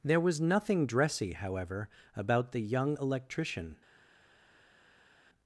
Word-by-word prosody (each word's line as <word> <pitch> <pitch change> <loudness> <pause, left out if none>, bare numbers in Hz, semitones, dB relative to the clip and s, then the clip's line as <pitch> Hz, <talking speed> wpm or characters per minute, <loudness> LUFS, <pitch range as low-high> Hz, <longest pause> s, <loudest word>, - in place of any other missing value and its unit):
There 155 +3 +5
was 170 -2 +2
nothing 190 -2 +3
dressy, 130 - +2
however, 95 +2 -6 0.3
about 120 +4 +1
the 120 - -1
Young 130 +7 0
Electrician. 130 - -3
130 Hz, 100 wpm, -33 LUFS, 105-155 Hz, 0.3 s, There